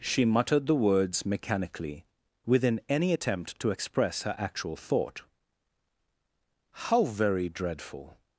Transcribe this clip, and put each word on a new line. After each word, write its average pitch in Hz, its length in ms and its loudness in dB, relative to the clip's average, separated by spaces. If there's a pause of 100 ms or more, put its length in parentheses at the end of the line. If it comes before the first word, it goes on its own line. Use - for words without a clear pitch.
She - 220 2
muttered 123 400 4
the 156 100 4
words 98 520 2
mechanically, 92 760 -4 (380)
within 120 460 2
any 170 240 2
attempt 101 480 -4
to 117 100 0
express - 520 -2
her 104 160 -4
actual 90 400 -6
thought. - 460 -2 (1500)
"How - 320 2
very 101 460 0
dreadful!" 78 640 -8 (240)